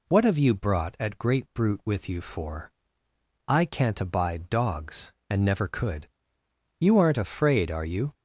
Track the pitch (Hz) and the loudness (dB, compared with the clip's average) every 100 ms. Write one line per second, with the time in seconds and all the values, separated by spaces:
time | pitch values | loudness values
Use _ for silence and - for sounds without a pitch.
0 | _ 190 226 151 139 101 101 92 82 - | _ 4 4 4 4 4 2 0 -2 -6
1 | 107 104 117 131 - - 113 104 - 101 | -6 -2 -2 -2 -4 -2 0 0 -4 -4
2 | - 87 - - 78 78 - _ _ _ | -4 -8 -8 -8 -8 -10 -12 _ _ _
3 | _ _ _ _ - 143 175 - 123 104 | _ _ _ _ -2 0 0 0 -2 0
4 | 92 92 87 85 85 113 120 78 73 - | -4 -2 -2 -4 -4 -2 -2 -4 -8 -10
5 | - _ _ 98 98 98 98 - 113 78 | -12 _ _ 0 2 0 -4 -4 -4 -6
6 | - _ _ _ _ _ _ _ 175 220 | -12 _ _ _ _ _ _ _ 4 4
7 | 165 143 98 - 147 127 85 80 80 92 | 4 2 -4 0 2 2 0 -2 -4 -4
8 | 143 _ | -4 _